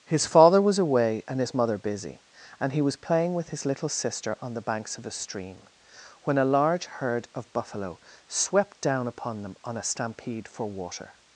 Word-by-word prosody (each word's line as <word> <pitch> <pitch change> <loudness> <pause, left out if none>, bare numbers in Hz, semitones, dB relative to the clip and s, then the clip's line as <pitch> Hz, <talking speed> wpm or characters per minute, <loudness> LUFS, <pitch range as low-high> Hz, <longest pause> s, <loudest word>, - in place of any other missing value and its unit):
His 155 -2 +2
father 170 +3 +10
was 200 0 +3
away 120 - +3
and 130 - -4
his 125 -2 -1
mother 115 -5 +1
busy, 100 -10 -7 0.4
and 135 0 -2
he 150 - +1
was 140 -2 +1
playing 165 +4 +1
with 170 -1 -4
his 155 -2 -7
little 140 +3 -2
sister 115 -5 -3
on 125 -2 -9
the 115 - -6
banks 110 0 -5
of - - -16
a - - -9
stream, 95 -2 -9 0.5
when 145 -1 +1
a 135 0 +4
large 155 +6 +3
herd 120 -3 -4
of 120 -2 -10
buffalo 100 -7 -6 0.3
swept 200 +1 +1
down 135 -5 0
upon 115 -3 -7
them 95 -2 -12
on 120 -1 -7
a 110 - -7
stampede 115 -2 -5
for - - -8
water. 95 -4 -10
125 Hz, 195 wpm, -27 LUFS, 110-150 Hz, 0.5 s, father